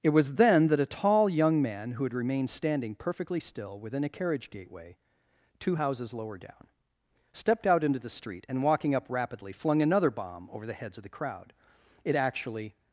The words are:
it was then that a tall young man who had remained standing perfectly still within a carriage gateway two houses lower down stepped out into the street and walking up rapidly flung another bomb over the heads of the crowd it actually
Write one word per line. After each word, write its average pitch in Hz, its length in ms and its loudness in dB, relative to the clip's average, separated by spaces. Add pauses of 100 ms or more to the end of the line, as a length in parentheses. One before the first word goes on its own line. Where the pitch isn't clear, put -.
it 160 60 4
was 147 260 4
then 185 320 8
that 151 120 4
a 143 60 2
tall 208 440 2
young 160 320 4
man 110 320 -2
who 117 100 -4
had 123 100 -2
remained 131 360 -2
standing 135 460 -2
perfectly 175 440 -4
still 101 400 -10
within 113 240 -6
a 147 60 -4
carriage 160 400 -4
gateway 87 480 -16 (640)
two 180 160 0
houses 139 400 -2
lower 110 240 -8
down - 300 -20 (680)
stepped - 340 0
out 170 160 6
into 143 160 2
the 117 100 -10
street - 380 -12
and 131 160 -2
walking 147 320 2
up 127 140 -2
rapidly 120 420 -6
flung 151 300 0
another 160 300 4
bomb 92 420 -10
over 107 120 -10
the 113 80 -8
heads 110 240 -12
of 110 60 -14
the 101 60 -16
crowd - 440 -10 (520)
it 151 100 2
actually 120 600 -2 (180)